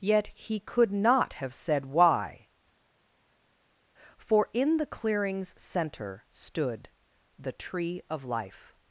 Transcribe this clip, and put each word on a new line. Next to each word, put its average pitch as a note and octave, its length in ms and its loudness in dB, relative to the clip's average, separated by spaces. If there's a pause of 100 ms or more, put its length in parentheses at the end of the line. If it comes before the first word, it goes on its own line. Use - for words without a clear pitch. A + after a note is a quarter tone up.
Yet G#3 260 2
he - 320 -6
could A3+ 320 2
not G#3+ 420 2
have B2+ 200 -6
said C#3+ 320 0
why. C3+ 640 2 (1700)
For G#3 360 2
in C#4+ 240 2
the D4+ 100 0
clearing's G3 760 -4
center A2 680 -4
stood B2 580 -4 (480)
the C3+ 140 -8
Tree F3 580 -6
of C#3+ 160 -6
Life. A2+ 520 -8 (140)